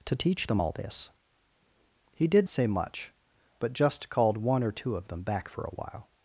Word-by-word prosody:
To -, -, 0 dB
teach 175 Hz, +8 st, +1 dB
them 110 Hz, -3 st, +2 dB
all 80 Hz, -6 st, +1 dB
this -, -, -4 dB, 1.0 s
he 165 Hz, -, +2 dB
did 200 Hz, +1 st, +6 dB
say 125 Hz, -7 st, +3 dB
much, 90 Hz, -6 st, -3 dB, 0.5 s
but 120 Hz, +1 st, -3 dB
just 145 Hz, +1 st, +2 dB
called 110 Hz, -3 st, +3 dB
one 125 Hz, +3 st, +2 dB
or 110 Hz, -, 0 dB
two 115 Hz, +1 st, -4 dB
of 90 Hz, +4 st, -11 dB
them 85 Hz, 0 st, -8 dB
back 100 Hz, +1 st, -4 dB
for -, -, -9 dB
a -, -, -7 dB
while. -, -, -12 dB
120 Hz, 200 wpm, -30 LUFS, 105-135 Hz, 1.0 s, did